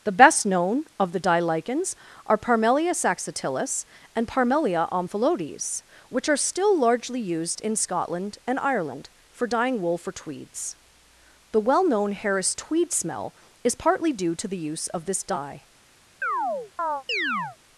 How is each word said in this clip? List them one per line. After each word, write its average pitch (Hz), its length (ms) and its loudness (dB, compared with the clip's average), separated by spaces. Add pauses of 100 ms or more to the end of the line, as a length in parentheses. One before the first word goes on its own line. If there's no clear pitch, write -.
The 214 80 0
best 247 360 8
known 190 380 2 (140)
of 185 120 2
the 185 80 -2
dye 175 220 4
Lichens 175 540 -2 (300)
are 220 120 4
Parmelia 247 560 2
saxatilis 175 920 -2 (300)
and 226 120 0
Parmelia 247 640 2
omphalodes 185 920 -2 (260)
which 254 180 -4
are 294 100 2
still 392 400 2
largely 240 440 0
used 170 400 -4
in 220 140 -2
Scotland 185 720 -4
and 254 100 -2
Ireland 165 540 -4 (180)
for - 160 -4
dyeing 233 360 0
wool 170 160 0
for 185 160 -8
tweeds. - 640 -12 (760)
The 220 80 2
well 277 260 4
known 208 280 2
Harris 196 420 -2
tweed - 380 -2
smell 135 420 -6 (260)
is 240 140 0
partly 330 380 0
due 180 220 -2
to 208 120 -8
the 180 160 -6
use 151 240 -6
of 175 160 -6
this 185 180 -4
dye. 143 440 -8 (2250)